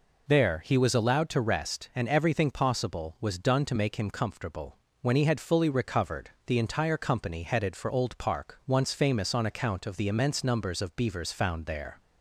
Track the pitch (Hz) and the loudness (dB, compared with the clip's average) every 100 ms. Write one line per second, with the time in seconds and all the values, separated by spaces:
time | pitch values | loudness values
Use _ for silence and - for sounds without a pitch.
0 | _ _ - 143 107 80 - 131 127 123 | _ _ 2 4 4 0 2 4 4 4
1 | 110 139 160 147 110 87 - - - 127 | 4 2 2 0 2 0 0 -8 -8 -4
2 | 120 151 165 151 151 - 131 123 95 87 | 2 2 4 2 0 2 0 2 -2 -4
3 | 80 - 110 90 131 131 147 120 107 - | -8 -4 -4 0 2 2 2 0 0 -2
4 | 104 - 113 - 82 78 73 - _ _ | -4 -2 -4 -4 -10 -8 -10 -14 _ _
5 | 123 131 147 143 - 165 165 135 - 120 | 0 2 2 0 2 2 4 0 0 0
6 | 95 71 - _ - 120 113 - 160 156 | 0 -6 -10 _ -2 0 0 0 0 -2
7 | - 120 95 82 85 120 98 - 113 127 | 0 -2 -2 -8 -2 -2 -2 -4 -4 -2
8 | 127 - - 76 - - - 131 135 - | -2 -2 -4 -4 -6 -16 0 0 0 0
9 | 143 120 92 123 110 - 120 92 - 92 | 2 2 0 0 -2 -2 -4 -2 -6 -4
10 | 101 110 139 135 131 120 98 85 92 - | -2 0 0 0 0 0 -2 -4 -6 -2
11 | 117 87 80 - 98 82 78 76 69 - | -2 -2 -8 -2 -2 -2 -6 -6 -8 -14
12 | _ _ | _ _